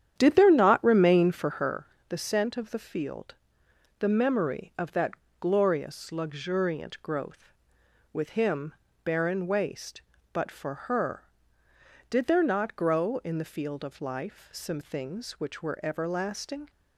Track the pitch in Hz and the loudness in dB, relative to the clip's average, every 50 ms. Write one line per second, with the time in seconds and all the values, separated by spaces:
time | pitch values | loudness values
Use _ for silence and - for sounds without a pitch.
0 | _ _ _ _ 247 302 302 - 403 403 330 262 196 190 208 - - 233 226 202 | _ _ _ _ 4 6 8 8 8 8 8 8 8 6 6 6 4 4 6 8
1 | 180 175 180 180 170 180 175 - - 147 - - 143 135 - - - _ _ _ | 8 8 8 6 6 4 2 -2 -6 -6 -4 -4 -4 -4 -4 -8 -12 _ _ _
2 | _ _ 175 160 - - - 208 208 240 - 247 226 - - 220 - - - 185 | _ _ -10 -8 -6 -2 0 0 0 0 -4 -8 -10 -8 -10 -12 -12 -8 -8 -6
3 | 147 131 131 - - - - _ _ _ _ _ _ _ _ _ _ _ _ _ | -6 -6 -8 -12 -14 -18 -20 _ _ _ _ _ _ _ _ _ _ _ _ _
4 | - 202 214 220 247 269 269 226 170 139 - - - - _ - 175 165 _ 180 | 0 2 2 2 2 2 2 0 0 -2 -2 -6 -10 -12 _ -8 -8 -4 _ -2
5 | 160 - - _ _ _ _ _ - 175 196 202 202 196 170 143 135 - - - | -2 -2 -4 _ _ _ _ _ -2 0 2 4 4 4 2 0 -4 -8 -14 -16
6 | - - 170 165 160 156 143 143 135 180 180 190 185 175 160 143 - - - - | -14 -10 -8 -6 -6 -8 -10 -10 -6 -4 -2 0 0 -2 -2 -6 -8 -12 -14 -14
7 | - - 156 143 - - - _ _ _ _ _ _ _ _ _ _ _ _ _ | -8 -6 -6 -6 -6 -8 -14 _ _ _ _ _ _ _ _ _ _ _ _ _
8 | _ _ _ 151 151 - - 220 226 208 160 143 143 156 - _ _ _ _ _ | _ _ _ -6 -6 -4 -2 0 0 0 0 -2 -6 -12 -14 _ _ _ _ _
9 | _ 170 160 165 165 170 185 190 180 175 196 208 190 - - - - - - - | _ -2 -2 0 0 0 -2 -2 -2 -2 0 -2 -2 -2 -6 -12 -16 -18 -18 -20
10 | _ _ _ _ _ _ _ 170 - - - - - 143 139 - - - 247 240 | _ _ _ _ _ _ _ -4 -4 -4 -8 -10 -10 -10 -8 -8 -8 -4 -2 -2
11 | 180 135 - - _ _ _ _ _ _ _ _ _ _ _ _ _ - - - | -2 -4 -6 -10 _ _ _ _ _ _ _ _ _ _ _ _ _ -20 -20 -20
12 | _ _ - 247 247 - 330 359 339 254 190 202 208 214 _ - 170 165 160 160 | _ _ 0 0 2 4 2 4 4 2 0 -2 -2 -6 _ -2 0 2 2 2
13 | 170 208 262 254 _ 170 165 160 160 - - 156 143 147 143 143 - 139 - - | 0 -2 -4 -6 _ -4 -4 -4 -6 -6 -8 -8 -6 -6 -6 -8 -10 -12 -10 -8
14 | 156 131 127 127 151 214 - - - _ - - - - 165 147 - _ - 143 | -8 -8 -6 -6 -8 -10 -12 -18 -20 _ -16 -14 -8 -8 -8 -8 -8 _ -8 -8
15 | 131 131 165 226 247 - - _ 160 143 - - - 156 - - - 156 156 - | -8 -8 -10 -10 -12 -14 -8 _ -8 -8 -8 -8 -8 -8 -8 -6 -6 -6 -6 -4
16 | 160 170 175 180 190 202 202 - - - 277 285 294 - _ _ _ _ _ | -6 -4 -4 -4 -4 -6 -6 -10 -10 -10 -10 -12 -12 -16 _ _ _ _ _